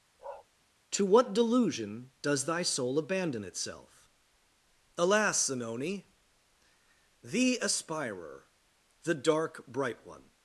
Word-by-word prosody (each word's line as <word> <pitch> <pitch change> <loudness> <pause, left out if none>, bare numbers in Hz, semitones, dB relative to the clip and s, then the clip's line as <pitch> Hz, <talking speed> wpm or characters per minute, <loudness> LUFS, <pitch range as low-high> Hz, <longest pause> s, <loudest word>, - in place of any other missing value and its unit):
(To 200 - +2
what 225 +2 +6
delusion 130 - +1
does 145 -2 +1
thy 170 +1 -1
soul 140 -6 0
abandon 160 - -2
itself?) 90 - -9 0.9
Alas, 200 +4 +4
Zanoni! 135 - -4 1.2
the 250 -1 +2
aspirer, 155 - -3 0.5
the 170 +2 0
dark, 160 +2 0
bright 135 0 -5
one! - - -20
160 Hz, 90 wpm, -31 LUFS, 130-195 Hz, 1.2 s, what